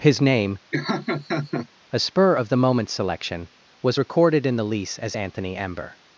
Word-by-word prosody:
His 150 -3 +6
name, 115 -8 +3 1.4
a - - +1
spur 185 -1 +5
of 125 -7 -1
the 130 - +2
moment 125 -3 +3
selection, 85 -2 -4 0.3
was 125 +1 +2
recorded 155 +1 +4
in 130 -3 +2
the 115 - -1
lease 105 -3 -4
as 110 0 -6
Anthony 95 -2 -6
Ember. 90 -3 -8
115 Hz, 155 wpm, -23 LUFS, 95-135 Hz, 1.4 s, His